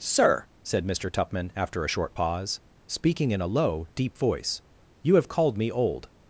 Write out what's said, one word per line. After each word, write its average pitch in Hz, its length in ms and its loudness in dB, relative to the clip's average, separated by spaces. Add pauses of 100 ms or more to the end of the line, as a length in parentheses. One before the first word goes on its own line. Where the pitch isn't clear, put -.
'Sir,' - 440 2 (160)
said 95 200 -2
Mister 92 280 -2
Tupman, 90 440 -2
after 90 300 -2
a 71 60 -2
short - 260 -4
pause, 87 460 -2 (260)
speaking 156 460 0
in 98 80 0
a 87 80 0
low, 92 480 -2
deep 131 220 -4
voice, - 440 -2 (400)
'you 180 140 4
have 160 140 4
called 139 280 2
me 110 140 0
old. 104 380 -2 (200)